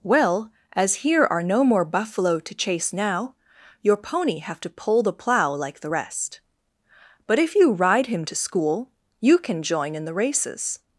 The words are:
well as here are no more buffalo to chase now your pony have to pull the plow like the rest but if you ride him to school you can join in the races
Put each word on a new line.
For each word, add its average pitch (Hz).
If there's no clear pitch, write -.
well 202
as 190
here 311
are 170
no 196
more 214
buffalo 180
to -
chase 170
now 202
your 208
pony 254
have 160
to -
pull 220
the 196
plow 190
like 143
the 151
rest -
but 220
if 320
you 359
ride 196
him 175
to -
school 170
you 294
can 180
join 151
in 156
the 160
races -